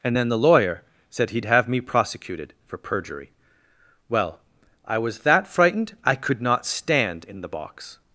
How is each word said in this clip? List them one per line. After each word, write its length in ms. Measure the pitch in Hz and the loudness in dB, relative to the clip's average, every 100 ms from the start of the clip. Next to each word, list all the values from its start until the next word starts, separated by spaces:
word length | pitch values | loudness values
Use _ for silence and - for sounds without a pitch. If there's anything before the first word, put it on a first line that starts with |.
And 140 | 127 123 | 0 0
then 120 | 117 | 0
the 100 | 113 | 2
lawyer 440 | 139 156 95 85 _ _ _ | 6 6 4 -4 _ _ _
said 200 | - 117 | -4 -2
he'd 140 | 113 | -2
have 240 | 104 120 117 | 2 2 2
me 120 | 127 | -4
prosecuted 720 | 123 120 104 - - 85 73 _ _ | 0 0 0 -6 -10 -10 -10 _ _
for 120 | - | -14
perjury. 520 | - 101 85 71 65 _ _ _ _ _ _ _ _ | -6 -6 -6 -14 -14 _ _ _ _ _ _ _ _
Well, 320 | 113 87 - _ _ _ _ - | -2 -2 -8 _ _ _ _ -6
I 120 | 110 | -4
was 220 | 113 104 | -4 0
that 260 | 147 170 202 | 2 2 2
frightened, 500 | - 175 208 220 - | 2 2 2 -6 -2
I 100 | - | -2
could 260 | 131 - 117 | 0 -2 -2
not 240 | 123 123 | 2 0
stand 600 | - - - 147 107 82 - | -2 -8 0 0 0 -6 -12
in 140 | 95 | -12
the 80 | 90 | -10
box. 500 | 80 - - - - _ | -10 -10 -16 -20 -20 _